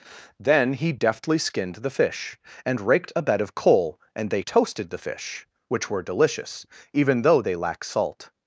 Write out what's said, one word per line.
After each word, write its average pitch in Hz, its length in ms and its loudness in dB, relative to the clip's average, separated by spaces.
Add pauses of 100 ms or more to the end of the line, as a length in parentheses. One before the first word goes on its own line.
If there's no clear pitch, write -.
(380)
Then 131 340 4
he 151 200 -2
deftly 117 440 0
skinned 95 380 -4
the 127 160 -6
fish, - 460 -2 (280)
and 127 160 -2
raked 127 340 2
a 175 60 0
bed 117 180 0
of 101 140 -4
coal, 95 460 4 (160)
and 107 160 -4
they 101 100 0
toasted 101 520 0
the - 60 -8
fish, - 520 -12 (200)
which 117 220 -4
were 95 140 -4
delicious, - 640 -2 (260)
even 131 300 2
though 147 180 6
they 95 140 -2
lack 85 280 -6
salt. - 460 -6 (160)